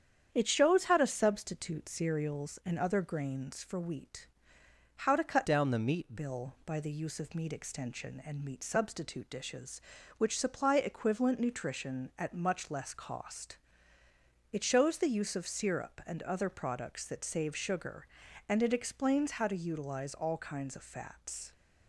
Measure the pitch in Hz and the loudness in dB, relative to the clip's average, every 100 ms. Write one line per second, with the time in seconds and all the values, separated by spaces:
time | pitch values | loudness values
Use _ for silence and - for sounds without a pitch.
0 | _ _ _ - 214 - 311 370 - 349 | _ _ _ 0 2 6 8 8 8 6
1 | 254 - 214 208 - 175 - 156 - - | 6 4 2 2 -8 -8 -4 -6 -6 -2
2 | 165 156 151 143 147 - 180 170 180 202 | 0 2 0 -2 -6 -6 -2 0 2 2
3 | 170 156 139 135 135 - - 185 170 139 | 0 -2 -2 -4 -6 -10 -6 -6 -4 -6
4 | - - - _ _ - - - _ - | -8 -18 -18 _ _ -20 -20 -20 _ -2
5 | - 285 320 247 - 147 139 117 113 170 | 4 4 4 2 4 4 6 4 2 0
6 | - 113 147 127 131 - - 156 151 147 | -2 -8 -6 -6 -8 -10 -6 -4 -4 -4
7 | 156 - 151 170 160 143 - - 123 - | -6 -6 -6 -4 -4 -6 -8 -6 -6 -6
8 | 123 131 151 147 143 127 - 220 214 - | -10 -10 -8 -6 -6 -8 0 0 0 -6
9 | 151 135 - 131 - 131 123 - - - | -6 -8 -8 -10 -8 -10 -12 -14 -16 -20
10 | - - 220 - 262 - 277 277 - - | -20 0 0 2 -2 2 4 4 2 0
11 | 220 214 254 247 240 240 147 131 139 131 | 0 4 2 4 0 0 -4 -4 -4 -4
12 | 131 - 175 175 180 180 - 147 - - | -6 -6 -6 0 0 0 -4 -6 -6 -12
13 | - 123 - - - - _ _ _ _ | -8 -8 -8 -14 -14 -18 _ _ _ _
14 | - _ _ _ _ 208 - 254 302 330 | -20 _ _ _ _ -4 4 6 6 4
15 | 330 214 208 190 175 - 214 160 - - | 2 2 0 -2 -4 -2 0 0 -4 -12
16 | - 165 127 180 190 - 135 123 120 - | -8 -6 -4 -2 -2 -2 -4 -4 -6 -10
17 | - 123 - 170 156 151 - 180 - - | -10 -8 -4 -2 -2 -2 -2 -2 -4 -10
18 | - - - - - 208 233 240 - - | -16 -20 -20 -16 0 2 4 2 0 0
19 | 269 277 294 - 214 190 170 156 139 135 | 2 4 2 0 0 0 -2 -4 -4 -6
20 | 139 - 160 160 - 143 135 - - 127 | -6 -4 -2 -2 -6 -6 -6 -8 -12 -12
21 | 113 - - - - _ _ _ | -12 -14 -12 -12 -14 _ _ _